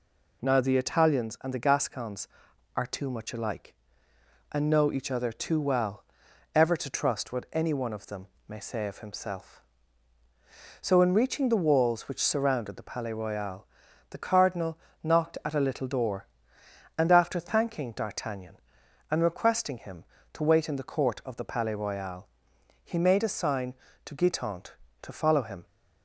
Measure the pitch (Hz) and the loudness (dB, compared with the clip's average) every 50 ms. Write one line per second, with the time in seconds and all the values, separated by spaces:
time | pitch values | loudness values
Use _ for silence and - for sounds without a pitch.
0 | _ _ _ _ _ _ _ _ - 135 135 135 123 135 131 127 127 - - 165 | _ _ _ _ _ _ _ _ 0 4 4 4 4 4 2 2 0 0 2 4
1 | 160 160 147 127 113 113 - _ - 135 123 123 - 143 139 143 - - - 131 | 4 4 4 2 -2 -4 -8 _ -8 -6 -6 0 4 4 4 4 2 -6 -6 -8
2 | 120 110 101 - - _ _ - - _ _ _ _ _ _ 120 123 - - - | -6 -6 -8 -10 -12 _ _ -20 -20 _ _ _ _ _ _ -6 -4 -4 -6 -6
3 | 143 135 127 113 107 - - 113 113 107 90 78 _ - _ _ _ _ _ _ | -4 -4 -4 -6 -6 -8 -6 -4 -4 -4 -4 -6 _ -20 _ _ _ _ _ _
4 | _ _ _ _ _ _ _ _ _ _ - 147 147 151 151 151 151 147 - 135 | _ _ _ _ _ _ _ _ _ _ -2 -2 0 2 4 4 4 2 0 -2
5 | - - 135 123 123 117 113 _ - - 165 156 147 139 135 123 113 104 101 - | -4 -4 -4 -2 -2 -2 -4 _ -4 -2 0 0 2 0 0 0 0 -2 -4 -10
6 | _ _ _ _ _ _ _ _ _ _ _ 151 165 160 170 - - 139 - - | _ _ _ _ _ _ _ _ _ _ _ 4 4 4 4 -2 -2 -8 -6 -2
7 | - 135 110 - - - - 123 120 _ - 165 160 165 151 135 127 117 110 101 | 0 0 0 -2 -6 -6 -6 -6 -6 _ -2 -2 0 0 0 -2 -2 -4 -4 -8
8 | - - 104 95 92 - _ _ _ - 110 107 - - - 113 107 101 98 - | -8 -10 -10 -10 -10 -14 _ _ _ -12 -12 -12 -10 -6 -4 -4 -4 -4 -6 -8
9 | - 107 - - - 110 98 92 - - - - _ _ _ _ _ _ _ _ | -12 -12 -12 -8 -6 -6 -6 -6 -8 -18 -20 -20 _ _ _ _ _ _ _ _
10 | _ _ _ _ _ _ _ _ _ _ - - - - - - - - 185 180 | _ _ _ _ _ _ _ _ _ _ -20 -20 -20 -20 -20 -12 0 4 6 6
11 | 180 180 180 208 254 262 - - 269 240 233 202 165 151 147 135 123 120 117 110 | 6 6 6 4 2 2 0 -2 0 2 2 2 4 4 6 6 4 4 0 -2
12 | - - 139 - - - - 143 139 139 131 123 107 98 98 - - - - 123 | -6 -8 -6 -4 -2 -2 0 0 2 2 0 0 -2 -6 -10 -12 -14 -8 -8 -6
13 | 117 113 110 110 110 110 107 104 104 98 92 98 - _ _ _ _ _ - _ | -4 -4 -4 -4 -4 -4 -2 -2 -4 -6 -6 -10 -14 _ _ _ _ _ -20 _
14 | _ _ - - - - 190 185 185 185 180 175 165 165 160 _ _ _ _ _ | _ _ -12 -12 -2 2 4 6 6 4 2 -2 -4 -4 -6 _ _ _ _ _
15 | - 156 165 170 160 - - - _ 160 156 147 139 135 123 - 135 127 139 127 | 0 4 4 4 4 0 -12 -8 _ -2 0 0 0 0 0 -2 -6 -2 0 0
16 | 120 110 98 98 - _ _ _ _ _ _ - - - - - - - _ - | 0 0 -2 -4 -8 _ _ _ _ _ _ -20 -20 -20 -20 -20 -20 -10 _ -2
17 | 165 165 175 175 170 - - 175 - - - 214 196 226 - - 139 120 110 - | 4 6 6 6 6 4 -4 -6 -4 0 0 0 0 0 -4 -6 -6 -6 -4 -4
18 | 113 107 - - - 117 104 98 92 85 - - _ _ _ _ _ _ _ _ | -6 -4 -4 -6 -6 -6 -8 -8 -10 -14 -18 -20 _ _ _ _ _ _ _ _
19 | _ _ 156 165 165 170 165 - - 226 226 - - - 127 113 - 101 92 85 | _ _ 0 2 2 2 0 2 0 2 2 2 -6 -6 -8 -8 -10 -12 -12 -12
20 | - _ _ _ _ _ - - 156 151 160 160 156 - 147 135 131 - - - | -14 _ _ _ _ _ -6 -2 4 4 4 4 4 0 -6 -6 -6 -4 -2 0
21 | 143 123 113 - _ 131 120 - 117 - - 127 113 110 107 104 104 101 101 98 | 0 0 0 -2 _ -12 -8 -8 -10 -6 -4 -2 -2 -2 -2 -2 -2 -4 -2 -4
22 | 98 95 90 90 95 _ _ _ _ _ _ _ _ _ _ _ _ - - 170 | -4 -6 -8 -10 -14 _ _ _ _ _ _ _ _ _ _ _ _ -6 -2 2
23 | 170 180 190 202 226 208 - - - 151 139 131 127 127 131 _ - - - _ | 4 4 4 2 0 -2 -4 -2 -2 -2 0 -2 -4 -6 -8 _ -20 -20 -20 _
24 | _ - 147 135 175 180 - - 131 110 95 90 - - - _ - - _ _ | _ -14 -2 0 0 0 2 0 -6 -6 -6 -8 -12 -18 -20 _ -20 -20 _ _
25 | - - - - - 156 160 143 110 110 104 90 87 _ _ _ _ _ _ _ | -16 -14 -8 0 2 2 2 2 0 -2 -10 -10 -12 _ _ _ _ _ _ _